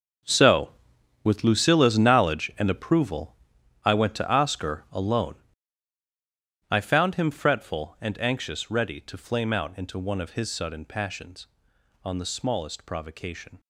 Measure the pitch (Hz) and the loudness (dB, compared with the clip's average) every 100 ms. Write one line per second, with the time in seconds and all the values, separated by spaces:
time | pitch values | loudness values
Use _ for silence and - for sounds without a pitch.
0 | _ _ - - 135 82 71 _ _ _ | _ _ -4 6 6 6 0 _ _ _
1 | _ _ 110 104 143 110 - 165 123 110 | _ _ 0 2 4 4 4 6 6 6
2 | 113 127 87 78 - - 104 92 - 165 | 6 6 4 -2 -8 -4 -2 -2 0 2
3 | 117 76 78 _ _ _ _ _ 107 107 | 2 -6 -10 _ _ _ _ _ 0 2
4 | 107 - - 131 147 - 78 76 _ 95 | 0 -2 0 0 0 -4 -6 -8 _ -4
5 | 98 117 95 - _ _ _ _ _ _ | 0 0 -2 -10 _ _ _ _ _ _
6 | _ _ _ _ _ _ _ 104 - 147 | _ _ _ _ _ _ _ -4 2 0
7 | 185 180 160 - 147 131 - 78 76 _ | 2 0 -2 0 0 0 -4 -6 -6 _
8 | 110 98 120 127 - 78 - 113 113 71 | -8 -4 -4 -4 -6 -10 -4 -4 -4 -8
9 | - - - 120 110 107 78 92 90 95 | -14 -18 -4 -2 0 -2 -4 -8 -10 -8
10 | 95 98 85 - 110 - 82 80 78 107 | -6 -6 -6 -6 -8 -6 -8 -8 -10 -8
11 | 98 - 87 90 - _ _ _ _ _ | -8 -10 -16 -20 -20 _ _ _ _ _
12 | 95 92 87 - 131 107 76 - - 85 | -6 -6 -6 -6 -4 -4 -6 -14 -10 -10
13 | 80 - 90 82 - - | -10 -12 -12 -12 -18 -20